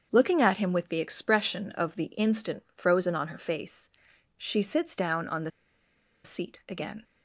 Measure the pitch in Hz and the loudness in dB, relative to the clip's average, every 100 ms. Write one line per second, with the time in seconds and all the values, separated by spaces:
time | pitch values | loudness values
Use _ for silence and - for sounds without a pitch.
0 | _ 226 262 349 220 196 190 180 - 165 | _ 4 6 4 4 4 0 0 -2 -4
1 | 160 - - 214 208 185 196 - 165 - | -2 -4 2 2 2 -4 -8 -2 -4 -2
2 | 160 - 220 220 - - _ - 180 180 | -6 0 2 2 -2 -8 _ -2 4 4
3 | 175 165 156 - - 156 - - - _ | 2 -2 -6 -8 -6 -4 -4 -10 -10 _
4 | _ _ _ _ - 214 196 311 330 - | _ _ _ _ -2 0 0 0 -2 -4
5 | 175 165 - 160 160 _ _ _ _ _ | -2 -2 -4 -6 -6 _ _ _ _ _
6 | _ _ - - - - - 175 147 - | _ _ -2 -2 -2 -12 -14 -8 -8 -10
7 | _ _ | _ _